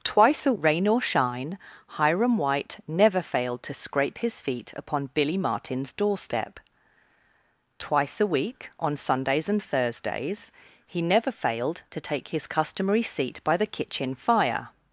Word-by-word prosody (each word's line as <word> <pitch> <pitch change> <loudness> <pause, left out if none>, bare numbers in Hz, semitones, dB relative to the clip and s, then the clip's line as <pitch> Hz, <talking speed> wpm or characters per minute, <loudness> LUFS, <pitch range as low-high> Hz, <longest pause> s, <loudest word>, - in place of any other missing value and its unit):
Twice 230 +10 +6
a 270 - +5
rain 165 +3 +3
or 225 +3 +5
shine, 130 - 0 0.3
Hiram 195 +11 +3
White 140 0 -1
never 185 +3 +4
failed 125 -5 -3
to 145 - -6
scrape 140 0 -1
his 235 -1 -2
feet 125 -5 -5
upon 140 -1 -4
Billy 155 +4 +1
Martin's 130 -8 -3
doorstep. 205 -2 -2 1.2
Twice 145 +5 0
a 210 - +5
week, 210 - -3
on 145 - -1
Sundays 135 +3 +1
and 210 0 +1
Thursdays, 130 - -2 0.3
he 175 - -4
never 220 +10 +3
failed 125 - -2
to 160 - -7
take 145 -3 -4
his 155 -2 -3
customary 195 +8 +1
seat 135 - -1
by 155 +2 +3
the 215 - +1
kitchen 135 -9 -4
fire. 230 - +2
155 Hz, 145 wpm, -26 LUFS, 140-205 Hz, 1.2 s, Twice